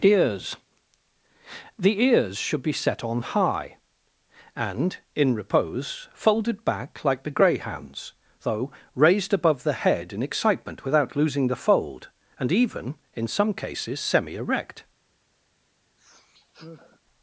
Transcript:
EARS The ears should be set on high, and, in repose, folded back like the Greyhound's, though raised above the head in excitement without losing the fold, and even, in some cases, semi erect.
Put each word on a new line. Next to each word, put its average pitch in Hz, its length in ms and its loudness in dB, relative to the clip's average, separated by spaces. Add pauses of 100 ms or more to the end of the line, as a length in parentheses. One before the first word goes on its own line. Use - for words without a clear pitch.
EARS 160 540 2 (1200)
The 196 240 4
ears 151 340 4
should - 280 -4
be 151 100 -2
set - 300 -2
on 117 180 -2
high, 110 560 -2 (760)
and, 117 420 -2 (180)
in 135 200 2
repose, 107 760 -2
folded 220 540 0
back 110 400 -6
like 135 160 0
the - 80 -8
Greyhound's, 110 840 -2 (280)
though 120 300 -2 (240)
raised 175 360 4
above 160 300 2
the - 240 -4
head 90 260 0
in 101 120 -4
excitement - 600 -2
without 135 300 2
losing 139 320 2
the 123 80 0
fold, 82 540 0 (300)
and 127 120 0
even, 160 440 0 (180)
in 113 140 -4
some 208 260 0
cases, 90 460 -6
semi 92 380 0
erect. 170 480 -6 (2500)